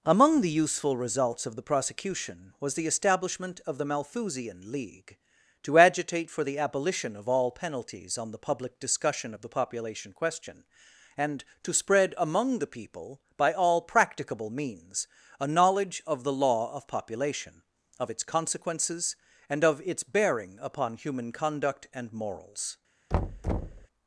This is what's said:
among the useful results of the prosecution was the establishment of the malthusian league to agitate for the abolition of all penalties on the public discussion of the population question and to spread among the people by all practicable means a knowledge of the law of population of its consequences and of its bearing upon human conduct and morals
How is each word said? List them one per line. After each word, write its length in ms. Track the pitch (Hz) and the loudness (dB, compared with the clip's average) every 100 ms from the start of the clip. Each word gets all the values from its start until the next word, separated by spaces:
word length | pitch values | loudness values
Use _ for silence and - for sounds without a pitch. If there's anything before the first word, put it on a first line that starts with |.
among 380 | 156 185 294 311 | 4 6 8 6
the 80 | 180 | 4
useful 480 | 156 156 - 147 127 | 2 0 0 0 0
results 480 | 120 135 123 120 | 0 2 0 0
of 100 | 127 | -8
the 60 | 113 | -8
prosecution 920 | - 143 - - 196 175 - 87 95 _ | -2 0 0 -6 -6 -6 -8 -12 -18 _
was 140 | 143 | -4
the 140 | 139 160 | -2 -2
establishment 720 | - 202 185 180 - 185 175 - | 2 2 2 0 -6 -8 -8 -8
of 100 | 135 | -4
the 80 | |
malthusian 840 | 143 147 143 240 214 131 113 90 98 | -2 -2 -4 -4 -4 -4 -8 -10 -8
league 480 | 139 104 92 - - _ _ _ _ | -8 -8 -14 -20 -20 _ _ _ _
to 160 | - 156 | 6 10
agitate 540 | 180 160 165 170 165 | 10 8 -4 -4 -4
for 120 | - | -4
the 140 | 139 139 | -4 -2
abolition 580 | 143 139 156 185 120 | -2 0 -2 -2 -6
of 140 | 104 107 | -6 0
all 220 | 131 123 | 2 2
penalties 680 | - 175 135 110 101 90 123 | -2 -6 -6 -8 -14 -8 -6
on 140 | 113 | -6
the 80 | 107 | -8
public 400 | - 120 127 _ | -2 -2 -4 _
discussion 520 | 127 - 156 - 117 | -2 2 2 0 -8
of 80 | 104 | -10
the 80 | 113 | -6
population 640 | 139 123 117 113 107 104 | -2 -2 -4 -8 -10 -14
question 500 | - 165 160 - - _ _ - - _ - | -4 -4 -4 -14 -16 _ _ -20 -20 _ -4
and 260 | 147 139 - _ | -2 -4 -10 _
to 100 | - | -4
spread 400 | - - 196 190 - | -4 4 4 4 0
among 440 | 160 180 262 233 | 0 0 0 -2
the 140 | 139 | -4
people 460 | 123 101 - 85 139 _ - | -8 -14 -14 -14 -16 _ 0
by 160 | 147 | 2
all 300 | 160 175 170 | 4 2 2
practicable 680 | 170 233 202 - 135 113 107 | 4 4 4 0 -8 -6 -6
means 560 | 123 143 92 87 - - _ _ - | -6 -6 -8 -10 -10 -10 _ _ -8
a 80 | 139 | 0
knowledge 560 | 160 185 196 196 - - | 6 6 4 -2 -6 -4
of 180 | 139 | -2
the 80 | 131 | 0
law 420 | 135 135 113 117 | 2 2 2 0
of 140 | 139 - | -6 -6
population 760 | 117 - 113 147 135 - 82 _ _ _ _ | -8 -6 -4 -2 -4 -10 -20 _ _ _ _
of 120 | 117 | -6
its 140 | 113 | -4
consequences 920 | - 165 160 165 - 165 - 170 - - _ _ _ | -2 -2 -2 -6 -6 -4 -4 -4 -6 -8 _ _ _
and 160 | 147 160 | 4 4
of 160 | 147 | 4
its 200 | 180 160 | -4 -6
bearing 560 | - 202 202 120 92 98 | -2 2 2 0 -4 -10
upon 360 | 135 - 120 113 | -10 -2 -2 -2
human 380 | 156 131 117 | -6 -6 -6
conduct 540 | - 156 147 139 - - | -4 -4 0 -2 -2 -12
and 220 | 131 120 | -12 -10
morals 640 | 107 107 85 90 104 - - _ _ _ - - - - - - - - _ | -6 -6 -6 -12 -10 -10 -10 _ _ _ -2 -2 -6 -4 -4 -6 -16 -20 _